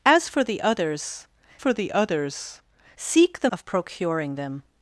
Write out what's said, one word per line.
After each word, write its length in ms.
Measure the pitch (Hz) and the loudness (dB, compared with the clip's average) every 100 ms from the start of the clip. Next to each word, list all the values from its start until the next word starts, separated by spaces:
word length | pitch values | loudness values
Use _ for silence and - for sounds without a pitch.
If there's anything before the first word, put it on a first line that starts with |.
As 220 | 269 330 - | 6 4 4
for 160 | 294 | -2
the 180 | 233 202 | -2 0
others 640 | 208 226 160 151 - - - _ _ - | 0 0 -2 -4 -8 -14 -20 _ _ -4
for 180 | 269 | -2
the 200 | 226 196 | 0 0
others, 720 | 196 214 160 143 - - - _ _ _ - | 0 0 0 -2 -6 -14 -18 _ _ _ -14
seek 440 | - 320 349 - | 2 4 4 4
the 100 | |
of 200 | 262 185 | -2 -2
procuring 680 | - 185 170 - 175 160 147 | -4 -4 -4 -4 -2 -2 -4
them. 280 | 139 139 139 _ _ | -6 -6 -8 _ _